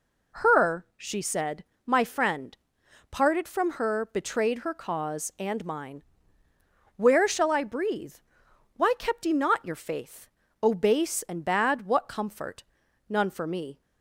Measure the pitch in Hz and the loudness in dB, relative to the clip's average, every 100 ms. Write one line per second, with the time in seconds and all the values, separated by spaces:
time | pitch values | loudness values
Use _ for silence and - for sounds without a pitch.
0 | _ _ _ - 453 415 175 165 _ _ | _ _ _ 0 4 4 4 -2 _ _
1 | - 208 - 175 151 151 - _ - 254 | -8 -6 -4 -4 -4 -6 -14 _ 0 0
2 | 233 - 226 151 127 - _ _ _ - | 0 0 -2 -2 -10 -18 _ _ _ -20
3 | _ - 277 330 359 - 359 - 220 214 | _ 2 2 2 -4 -2 -4 -2 -4 -4
4 | 220 202 - 240 220 240 330 320 - 165 | -4 -6 -4 -2 -2 -2 -8 -8 -6 -4
5 | 151 151 - - 196 220 175 156 135 143 | -4 -6 -10 -8 -6 -6 -6 -10 -10 -16
6 | _ _ _ _ _ _ _ _ _ - | _ _ _ _ _ _ _ _ _ 4
7 | 233 277 403 - 320 302 240 240 403 233 | 6 6 4 2 2 2 -2 -4 -4 -4
8 | 135 - _ _ _ _ _ - 370 494 | -8 -18 _ _ _ _ _ -2 0 0
9 | - 466 330 302 285 440 180 156 - 151 | -4 -4 0 0 2 0 -2 -10 -6 -8
10 | 117 - - _ _ _ 220 202 208 262 | -8 -20 -20 _ _ _ 0 6 6 6
11 | 330 - - 175 160 190 240 269 190 247 | 2 -4 -6 -6 0 2 2 0 0 0
12 | - - 214 - - - _ _ _ _ | 0 -6 -6 -8 -12 -12 _ _ _ _
13 | _ 208 196 - 160 180 147 143 _ _ | _ 0 0 -2 -6 -6 -8 -14 _ _